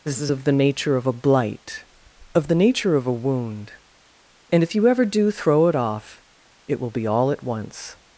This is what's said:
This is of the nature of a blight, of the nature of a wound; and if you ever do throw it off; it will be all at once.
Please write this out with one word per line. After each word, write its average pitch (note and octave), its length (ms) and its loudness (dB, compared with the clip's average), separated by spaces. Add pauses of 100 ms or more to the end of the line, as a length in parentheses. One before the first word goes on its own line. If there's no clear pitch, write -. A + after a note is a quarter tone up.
This D3 160 -4
is D3 120 -4
of C3+ 160 -4
the D3 80 2
nature C#3 420 2
of B2+ 120 -2
a C3 60 0
blight, B2 720 -2 (480)
of D3 140 0
the E3+ 80 0
nature G3 400 2
of C3 100 0
a B2+ 80 0
wound; A#2 600 -4 (760)
and E3+ 140 4
if E3 100 -2
you G#3+ 140 2
ever B3 180 4
do G#3 260 2
throw D#3+ 360 2
it E3 80 0
off; A2 480 -4 (460)
it C#3+ 100 -2
will B2 120 -6
be A2+ 140 -4
all A#2+ 280 2
at - 100 -8
once. A2+ 540 -10 (200)